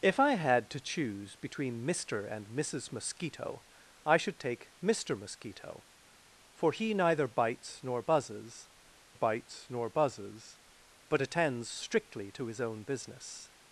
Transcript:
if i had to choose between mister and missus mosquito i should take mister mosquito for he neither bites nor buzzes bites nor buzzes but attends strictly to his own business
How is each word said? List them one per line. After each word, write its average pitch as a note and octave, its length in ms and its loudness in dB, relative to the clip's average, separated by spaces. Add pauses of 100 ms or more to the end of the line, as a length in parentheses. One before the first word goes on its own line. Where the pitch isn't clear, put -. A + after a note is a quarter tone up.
if G3 180 6
i C#4 120 8
had C3 400 4
to D3 80 -6
choose G2+ 560 -4
between B2+ 500 -4
mister B2 400 -2
and G#2+ 240 -8
missus C3+ 420 -4
mosquito - 680 -6 (420)
i D#3 140 8
should F3 220 -2
take - 320 -6 (100)
mister F#3 340 0
mosquito - 680 -12 (720)
for D#3+ 160 4
he A3 240 -2
neither E3 320 4
bites - 560 -2
nor B2 180 -2
buzzes A#2 680 0 (420)
bites - 580 -2
nor A#2+ 180 -4
buzzes A2 720 -2 (520)
but D3 100 4
attends C3+ 480 0
strictly - 600 -2
to B2+ 160 -6
his A2+ 140 -6
own A2 220 -2
business - 680 -8 (200)